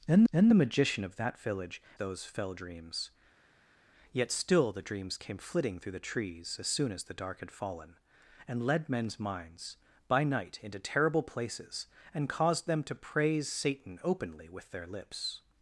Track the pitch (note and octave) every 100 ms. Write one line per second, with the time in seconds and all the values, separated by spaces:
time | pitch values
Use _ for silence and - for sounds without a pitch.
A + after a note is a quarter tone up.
0 | - F3 A3+ D#3+ A3+ G#3+ B2+ - C3+ -
1 | F#2+ - A#2 - A#2 G2 F2+ - - -
2 | G2 F2+ - - F#2+ F2+ F2+ E2+ E2 -
3 | - _ _ _ _ _ _ _ _ _
4 | - B2+ A#2+ - - F3+ A#2+ G2 - G2+
5 | F#2+ - - G2 - F3 C3+ F2+ - F2+
6 | - B2+ G2 E2+ F2 - G2 - C#3 F2
7 | - F2 F#2+ F#2 F#2 - G2+ E2 D#2+ E2+
8 | _ _ - - - A#2+ A#2+ D#3+ D#3 B2
9 | A2+ - G#2 F#2 E2 E2+ - - _ _
10 | _ B2+ D3 C3 F2 - G#2+ G2 - -
11 | D#3 D#3 - - A#2+ - - - - -
12 | - D#3+ C#3+ - E3 E3 - D#3 C#3 B2+
13 | - D3+ D3+ D#3 C#3 - D3 C#3 G2+ F2
14 | E3+ F#3 F#2 D#2+ E2 F#2 - F2+ F2 G2
15 | - - - - _ _